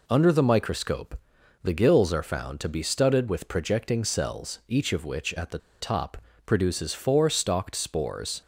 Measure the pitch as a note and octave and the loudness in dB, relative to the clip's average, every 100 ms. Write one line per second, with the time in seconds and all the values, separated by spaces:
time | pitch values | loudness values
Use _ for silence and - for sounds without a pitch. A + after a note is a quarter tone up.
0 | _ B2+ E3+ D#3 B2+ A2+ - - - C2+ | _ 4 6 4 4 4 2 -6 -4 -6
1 | - - _ _ _ _ F#2 E2 B2 D#3+ | -6 -14 _ _ _ _ -4 4 6 6
2 | F2 E2 - D2 B1+ D2 - D#2+ D#2+ - | 4 0 -2 -6 -6 -6 -6 -4 -4 2
3 | C3 C3 A#2+ E2+ - F2+ - G#2+ - A#2 | 2 2 0 -4 -2 -6 0 -2 0 -2
4 | G#2 - B1+ A1 - - _ B2+ - E2+ | 0 -2 -4 -6 -12 -14 _ -2 0 -2
5 | D2+ C#2+ - - D#2+ D2 _ _ - G2+ | -2 -6 -6 -6 -6 -8 _ _ -4 -2
6 | C2 - - _ - G2+ F#2 - D#2+ - | -2 -10 -18 _ 0 2 2 -2 -6 -4
7 | - C#3+ D#3 - - F2+ - - - D#2+ | 2 2 2 0 0 0 -2 -8 -6 -4
8 | C2 G1+ - - | -4 -6 -8 -8